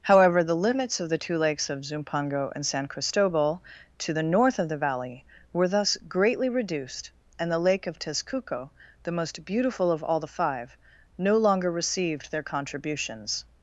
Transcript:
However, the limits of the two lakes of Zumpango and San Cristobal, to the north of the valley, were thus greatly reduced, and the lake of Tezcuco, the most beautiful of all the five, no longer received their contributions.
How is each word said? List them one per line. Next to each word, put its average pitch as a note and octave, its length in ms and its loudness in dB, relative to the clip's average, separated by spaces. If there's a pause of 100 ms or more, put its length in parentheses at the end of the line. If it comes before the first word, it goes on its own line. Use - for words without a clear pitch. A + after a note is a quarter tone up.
However, F#3 400 8
the E3 120 2
limits A#3+ 440 0
of E3+ 100 -4
the D#3+ 100 0
two E3+ 180 -2
lakes D#3 320 0
of C#3 160 -6
Zumpango C#3+ 680 -4
and D3 100 -6
San C#3 220 -2
Cristobal, E3 720 0 (380)
to D#3+ 160 -4
the D#3 100 0
north G#3 340 4
of E3+ 120 -2
the D#3 80 -4
valley, B2+ 480 -4 (260)
were F3+ 160 2
thus G3+ 300 0 (100)
greatly G#3 400 2
reduced, F3+ 640 -6 (260)
and E3+ 140 -2
the E3 80 2
lake F#3 260 2
of E3 140 -8
Tezcuco, D3 720 -6 (340)
the E3+ 80 -6
most E3+ 320 -4
beautiful G#3 480 0
of D#3 100 0
all D#3+ 200 0
the D#3 60 -8
five, C3+ 500 -4 (400)
no G3+ 200 2
longer G3 320 4
received E3+ 600 -2
their D#3 120 -4
contributions. C#3 1000 -6 (200)